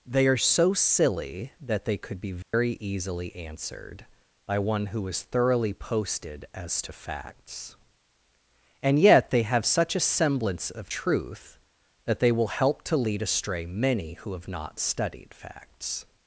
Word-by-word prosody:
They 135 +2 +3
are 130 0 +4
so 170 - +5
silly 125 - +2
that 110 -7 -3
they 105 -2 -1
could 100 -1 -10
be 100 - -6
very 115 +7 -1
easily 95 -4 -6
answered, 80 -3 -10 0.4
by 100 0 -1
one 105 0 -1
who 100 -1 -5
is 95 - -3
thoroughly 120 -4 +1
posted 95 -9 -5
as - - -2
to - - -11
facts; - - -11 1.1
and 140 +1 +4
yet 205 +5 +8
they 120 -2 +4
have 115 0 0
such 170 +1 +3
a - - +1
semblance 130 - +1
of - - -12
truth - - -4 0.5
that - - -1
they 120 -1 +5
will 115 -1 +1
help 135 +8 0
to 160 - 0
lead 110 -4 -1
astray 90 -5 -1
many 100 -3 -2
who 100 +2 -10
have 90 +1 -11
not 80 -5 -9
studied - - -3
facts." - - -9
110 Hz, 155 wpm, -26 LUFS, 95-130 Hz, 1.1 s, yet